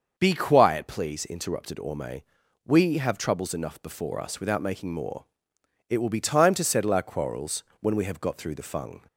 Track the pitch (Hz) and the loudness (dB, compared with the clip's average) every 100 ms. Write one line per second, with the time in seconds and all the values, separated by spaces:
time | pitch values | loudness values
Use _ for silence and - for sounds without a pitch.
0 | _ _ 190 170 - 143 104 78 - - | _ _ 2 2 6 8 8 4 -4 -4
1 | 80 76 - 85 92 82 - - 71 73 | -4 -4 -8 -8 -6 -6 -6 -8 -6 -6
2 | 64 65 _ _ _ _ - 156 180 156 | -8 -10 _ _ _ _ 4 4 6 2
3 | 131 101 - 92 92 85 78 - - - | 0 -2 -2 -2 -2 -4 -6 -8 -14 -8
4 | 80 - - - 98 104 98 95 92 82 | -6 -6 -8 -6 -2 -2 -2 -6 -6 -6
5 | 64 - _ _ _ _ _ _ _ 120 | -6 -10 _ _ _ _ _ _ _ -2
6 | 117 107 - 151 170 185 165 120 104 95 | 0 -2 2 4 6 4 0 0 2 0
7 | - - 69 58 76 - _ _ 107 107 | 0 -4 -4 -4 -6 -8 _ _ -2 0
8 | 95 80 92 - 85 73 - 80 60 50 | -2 -4 -6 -4 -8 -8 -6 -8 -8 -14
9 | _ | _